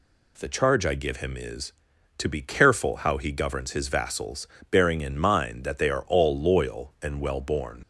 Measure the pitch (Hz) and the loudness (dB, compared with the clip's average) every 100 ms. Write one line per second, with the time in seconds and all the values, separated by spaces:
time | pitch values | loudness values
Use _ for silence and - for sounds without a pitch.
0 | _ _ _ - 71 - 131 135 85 71 | _ _ _ -12 -8 0 2 4 0 -2
1 | 65 62 67 62 60 58 - _ _ _ | -4 -6 -8 -8 -10 -10 -12 _ _ _
2 | _ - - 76 69 - 139 117 69 52 | _ -6 -4 -4 -6 6 6 6 -2 -2
3 | - 67 73 71 73 69 65 76 69 73 | -2 -2 -4 -4 -4 -4 -6 -6 -2 -2
4 | 58 - 50 60 - - - 98 87 80 | -4 -8 -8 -10 -14 -20 2 4 4 2
5 | 69 69 92 98 62 60 67 69 76 65 | -4 0 2 2 0 -6 -8 0 0 0
6 | - 90 80 69 78 92 65 55 62 _ | 2 4 4 4 4 4 2 -4 -14 _
7 | 76 71 71 69 69 73 60 60 | -6 -4 -4 -4 -2 -4 -4 -12